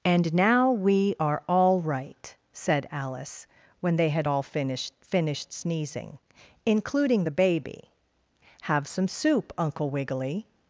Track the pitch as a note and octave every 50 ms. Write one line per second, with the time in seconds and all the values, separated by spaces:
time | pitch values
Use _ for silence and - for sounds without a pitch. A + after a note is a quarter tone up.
0 | _ F3+ F3 F3 E3+ E3 D#3 F3 F#3 A3 A#3+ B3 B3+ C4 B3+ G#3 F#3 G3 G3 G3
1 | G3 G3+ - - D#3+ D3 D3 - _ - F3+ F#3 F#3 F#3 F#3 F#3 E3 D#3 C#3+ C3
2 | C3+ C#3+ - _ - - - _ _ _ _ - - - D#3 C#3+ C3+ - D#3+ C#3+
3 | C3+ C3 C3 B2+ C3+ - - - - _ _ _ _ _ _ _ - F3 E3+ E3
4 | E3+ D#3 C#3+ E3 D3+ D3 C#3+ C#3 C3+ - - D#3 C#3 C3 C3 B2 - - _ _
5 | _ _ - F3+ D#3+ D#3 C#3+ - - _ - - - F3 E3 D#3+ D3+ C#3+ - A#2+
6 | A2+ G#2 - - _ _ _ _ - - _ _ _ A3+ G#3+ G#3+ - - - C#4
7 | C#4+ C4+ B3+ G#3 F3 D#3+ C#3+ - F#3 F#3 F3 D#3 B2+ - - - - _ _ _
8 | _ _ _ _ _ _ _ _ _ _ _ - - - D#3 D3 C#3+ - - -
9 | F#3+ F#3 - - - D#4 D#4 A3 - - - - E3+ D3+ - - D3+ C#3+ C3+ C#3+
10 | C3+ B2+ C3+ C3 C3 C3+ D3+ G#3 A3+ _ _ _ _